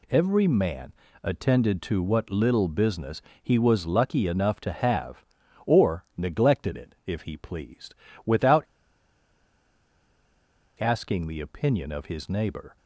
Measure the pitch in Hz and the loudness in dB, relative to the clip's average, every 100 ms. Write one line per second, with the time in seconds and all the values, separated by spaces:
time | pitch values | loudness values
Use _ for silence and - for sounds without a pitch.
0 | _ 131 185 202 196 113 92 65 67 _ | _ 0 2 2 4 2 0 -4 -12 _
1 | _ - 101 87 - 127 110 92 - 98 | _ -10 -6 -2 2 2 2 0 -2 -2
2 | 90 113 - 98 117 120 92 78 110 85 | 0 -2 0 0 2 2 0 2 0 0
3 | 69 76 - - - 120 117 110 82 95 | -10 -12 -18 -16 0 2 4 2 2 0
4 | 135 151 92 92 98 104 104 87 123 - | 0 0 -2 0 0 -2 -8 -2 -2 -2
5 | - - _ _ _ _ - 165 92 82 | -6 -16 _ _ _ _ 4 4 4 0
6 | _ - 90 80 123 143 - 62 - _ | _ -6 -4 2 2 2 -2 -8 -14 _
7 | - 82 - 76 - 85 64 - - - | -10 -8 -8 -12 -10 -10 -10 -16 -20 -20
8 | - - - 110 127 151 - _ _ _ | -20 -12 -2 2 4 4 2 _ _ _
9 | _ _ _ _ _ _ _ _ _ _ | _ _ _ _ _ _ _ _ _ _
10 | _ _ _ _ _ _ _ _ 113 117 | _ _ _ _ _ _ _ _ -2 -2
11 | - 101 80 78 73 - 147 107 71 73 | -2 -4 -4 -8 -10 -4 -2 -2 -4 -8
12 | - 82 - 98 110 - - _ | -8 -10 -4 -4 -4 -6 -16 _